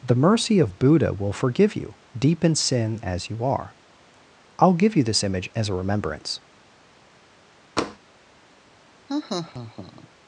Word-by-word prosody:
The 125 -1 +2
mercy 220 - +4
of 100 - +1
Buddha 150 +5 +4
will 100 +1 -5
forgive 165 - +2
you, - - -9 0.2
deep 160 +8 +1
in 165 -2 +4
sin 115 -6 +1
as 90 -3 -6
you 110 +3 -7
are. 135 - -3 0.8
I'll 170 +4 +6
give 210 +5 +2
you 150 - +5
this 110 -3 +2
image 95 -1 -4
as 110 -2 -2
a 95 - -3
remembrance. 100 +3 -4
125 Hz, 125 wpm, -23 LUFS, 105-165 Hz, 0.8 s, I'll